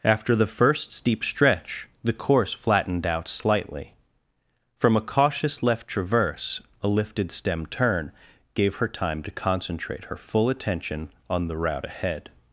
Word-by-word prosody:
After 110 Hz, +2 st, +4 dB
the 110 Hz, -1 st, +3 dB
first 150 Hz, +9 st, +3 dB
steep 115 Hz, -2 st, +1 dB
stretch, -, -, +2 dB
the 115 Hz, 0 st, +1 dB
course 130 Hz, +3 st, +2 dB
flattened 100 Hz, -6 st, +1 dB
out 80 Hz, -1 st, -1 dB
slightly. -, -, +1 dB, 0.8 s
From 115 Hz, -2 st, +5 dB
a 110 Hz, -, +3 dB
cautious 145 Hz, +5 st, +2 dB
left 115 Hz, -1 st, +1 dB
traverse, 100 Hz, +2 st, -1 dB, 0.2 s
a -, -, -1 dB
lifted 105 Hz, -3 st, -1 dB
stem 80 Hz, -1 st, 0 dB
turn -, -, 0 dB, 0.4 s
gave 100 Hz, -1 st, +1 dB
her 115 Hz, -, +1 dB
time 85 Hz, -8 st, -4 dB
to -, -, -9 dB
concentrate 90 Hz, -3 st, -3 dB
her -, -, -8 dB
full 110 Hz, +2 st, 0 dB
attention 80 Hz, -, -4 dB, 0.2 s
on 90 Hz, -1 st, -1 dB
the 80 Hz, -1 st, -6 dB
route 80 Hz, 0 st, -2 dB
ahead. -, -, -5 dB
105 Hz, 150 wpm, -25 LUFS, 90-115 Hz, 0.8 s, From